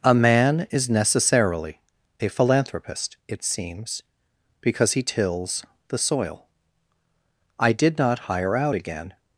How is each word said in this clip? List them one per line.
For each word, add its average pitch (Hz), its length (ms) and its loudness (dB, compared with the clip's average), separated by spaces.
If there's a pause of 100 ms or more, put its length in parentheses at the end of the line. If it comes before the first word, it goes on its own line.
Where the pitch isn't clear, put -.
A 123 120 6
man 120 560 4
is 127 180 -2
necessarily 107 880 2 (400)
a 110 80 -2
philanthropist, 127 880 -2 (100)
it - 160 -10
seems, 92 580 -8 (580)
because - 340 0
he 131 100 -2
tills 90 600 -4 (260)
the 127 100 -4
soil. 95 480 -4 (1120)
I 117 120 4
did 156 280 2
not 123 200 0
hire 95 380 -2
out 143 180 -2
again. 85 400 -8 (240)